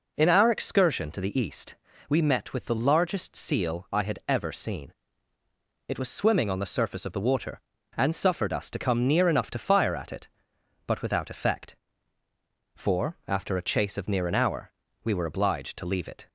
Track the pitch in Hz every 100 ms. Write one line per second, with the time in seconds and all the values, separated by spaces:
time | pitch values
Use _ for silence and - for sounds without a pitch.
0 | _ - 160 175 233 - - - 175 -
1 | 78 - 95 131 92 - - - _ -
2 | - 160 151 123 - 127 - 113 123 156
3 | 175 196 - - - 135 85 85 - 104
4 | 98 104 - 131 82 - - 90 71 _
5 | _ _ _ _ _ _ _ _ - 131
6 | 131 - 214 202 104 95 98 - 113 98
7 | 95 101 110 131 - - _ _ _ -
8 | 139 165 185 175 98 76 - 107 - 120
9 | 123 160 180 147 - 120 - 196 110 80
10 | - - - _ _ _ _ _ - 113
11 | 117 92 80 - 117 - - - _ _
12 | _ _ _ _ _ _ _ - 104 90
13 | 127 - - 98 - 92 - 127 104 -
14 | 98 98 87 104 120 67 - _ _ _
15 | 113 95 82 92 101 78 69 - 90 95
16 | - - -